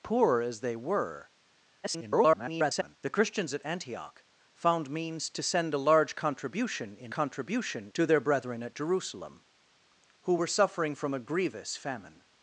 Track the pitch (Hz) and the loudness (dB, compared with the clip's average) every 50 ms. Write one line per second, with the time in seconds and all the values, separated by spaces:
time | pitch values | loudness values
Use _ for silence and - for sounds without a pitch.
0 | - - 214 247 240 170 127 117 117 123 117 107 123 123 117 113 120 151 202 190 | -4 0 4 4 6 6 6 4 2 0 -4 -4 -4 -4 -4 -4 -2 -2 0 0
1 | 120 87 76 71 - _ _ _ _ _ _ _ _ _ _ _ - - - 165 | 0 -2 -6 -12 -14 _ _ _ _ _ _ _ _ _ _ _ -8 -6 -6 -6
2 | 117 104 120 170 226 156 160 - 117 139 165 165 160 147 - - - 151 - _ | -4 0 4 6 6 6 6 4 2 -6 0 2 2 2 2 -2 -4 -6 -10 _
3 | - 139 - 196 220 214 - 220 180 139 135 143 - 147 170 185 - 127 110 90 | -6 -2 2 2 2 2 0 -4 -2 -2 -4 -6 -4 -6 -6 -6 -6 -8 -8 -8
4 | 76 71 _ - _ _ _ _ _ _ _ _ - 170 170 165 151 131 147 160 | -10 -12 _ -20 _ _ _ _ _ _ _ _ 2 2 2 2 -2 -4 -6 -6
5 | 165 165 160 160 - - - - 147 - - 175 165 160 147 139 135 151 156 156 | -6 -6 -6 -8 -8 -6 -6 -4 -4 0 0 0 0 2 -2 2 6 6 8 8
6 | 151 131 - - - 151 135 - - 127 110 196 254 214 - - 127 101 104 104 | 6 4 -2 -2 -2 -2 -2 -2 -6 -6 -4 -4 -4 -4 -4 -6 -8 -10 -10 -14
7 | 127 113 - 160 151 131 - - 123 131 208 254 214 - - 120 98 101 _ - | -14 -8 -2 -2 -2 -2 -2 -8 -6 -4 -4 -4 -2 -4 -6 -8 -10 -6 _ 0
8 | 165 147 160 147 117 143 143 131 - 123 120 117 120 120 _ - 147 160 185 185 | 4 4 4 4 4 4 2 2 0 -4 -6 -6 -8 -8 _ -6 -2 0 0 -2
9 | - - - 98 82 73 69 62 _ _ _ _ _ _ _ _ _ _ _ _ | -2 -6 -10 -10 -12 -12 -14 -18 _ _ _ _ _ _ _ _ _ _ _ _
10 | _ _ _ _ _ - 180 165 170 160 - - 202 185 - - 165 151 143 - | _ _ _ _ _ 0 2 2 2 0 4 4 4 4 4 -2 -2 -2 -2 -2
11 | - 143 139 131 117 113 151 185 190 147 107 101 90 - - - - 143 131 113 | -2 -2 -2 -4 -4 -2 -2 -2 -2 -2 -4 -6 -10 -10 -10 -8 -8 -8 -8 -8
12 | 92 82 - - _ _ _ _ | -10 -16 -20 -20 _ _ _ _